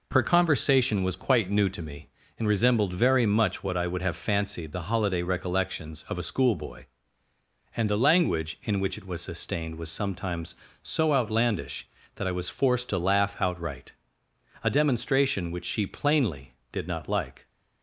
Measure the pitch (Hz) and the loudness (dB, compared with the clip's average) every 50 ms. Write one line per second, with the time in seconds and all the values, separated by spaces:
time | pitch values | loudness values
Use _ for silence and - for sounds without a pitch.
0 | _ _ - 135 123 - - 175 175 160 151 - - - 135 135 123 - 110 98 | _ _ 2 2 4 4 4 4 4 4 2 2 4 4 4 4 4 2 0 2
1 | 92 92 90 - - - 131 120 98 90 101 104 101 95 - - 82 76 71 73 | 2 0 -2 -2 0 2 2 2 4 2 2 2 2 2 0 -4 -8 -8 -8 -10
2 | - _ _ _ _ _ _ - 113 107 107 92 110 123 123 110 104 92 90 90 | -12 _ _ _ _ _ _ -2 2 2 2 4 4 4 4 4 2 0 2 2
3 | 117 131 131 131 120 107 101 110 107 92 - - - 95 90 87 87 90 87 87 | 2 4 4 4 2 4 4 4 4 2 0 -4 -4 -2 -2 0 0 0 -2 0
4 | 87 92 82 - - - 101 101 101 - - - 80 76 80 90 80 82 117 113 | 0 -2 -2 -2 -2 0 0 0 0 -2 -6 -8 -8 -6 -6 -6 -2 0 0 0
5 | 110 98 90 87 90 87 92 87 - 90 90 95 95 - - - 73 80 78 - | 2 2 0 0 0 0 -2 -2 -2 0 0 0 0 0 -6 -10 -8 -8 -10 -10
6 | - - 101 87 82 - - - 131 123 104 80 73 64 60 62 67 _ _ _ | -8 -6 -6 -4 -4 -4 0 2 2 2 2 0 -4 -8 -10 -12 -16 _ _ _
7 | _ _ _ _ _ _ _ _ _ _ _ _ _ _ _ - 110 104 104 104 | _ _ _ _ _ _ _ _ _ _ _ _ _ _ _ -2 0 0 2 2
8 | 123 147 170 185 165 113 87 80 80 80 - _ - - 104 98 98 92 - 104 | 4 4 4 4 2 2 0 0 -2 -4 -8 _ -4 -2 -2 0 0 -2 -4 -6
9 | 95 95 90 82 - - 85 - - - 98 85 82 82 80 80 82 - - - | -6 -6 -6 -4 -4 -6 -6 -8 -6 -4 -4 -4 -4 -6 -6 -6 -4 -4 -2 -2
10 | 104 98 92 - - 92 85 85 82 - - - - - _ _ _ - - - | -2 -2 -2 -4 -4 -4 -2 -2 -4 -8 -10 -14 -18 -20 _ _ _ -4 -2 0
11 | 160 156 147 131 117 101 107 113 120 120 107 80 69 69 - - - _ _ _ | 2 2 2 2 0 0 0 2 2 2 0 -2 -4 -6 -10 -12 -12 _ _ _
12 | - _ _ - 98 92 90 90 87 - - - 139 131 123 120 - - 101 87 | -20 _ _ -4 -4 -2 -2 -2 -4 -4 -2 0 2 2 2 0 0 -2 -2 0
13 | 85 95 98 101 101 98 - - 101 92 90 85 85 78 69 67 - - _ _ | 2 2 4 2 2 0 0 -2 -2 -2 -2 -2 -6 -6 -6 -8 -14 -20 _ _
14 | _ _ _ _ _ _ _ _ _ _ _ - - 113 107 143 156 147 127 110 | _ _ _ _ _ _ _ _ _ _ _ -4 -2 0 2 2 2 2 2 0
15 | - - - 170 147 123 - - 87 85 85 87 - - - - 101 - - - | 0 0 2 2 2 2 0 -4 -4 -4 -4 -4 -6 -4 -2 -2 -2 -2 -4 -2
16 | - 143 156 156 131 92 73 71 67 - _ _ _ _ - 98 82 85 87 80 | 0 2 2 2 2 0 -2 -6 -12 -18 _ _ _ _ -6 -6 -2 -2 -4 -4
17 | 73 - 104 98 76 67 - - - _ _ _ _ _ _ _ | -2 -2 -2 -2 -2 -4 -10 -20 -20 _ _ _ _ _ _ _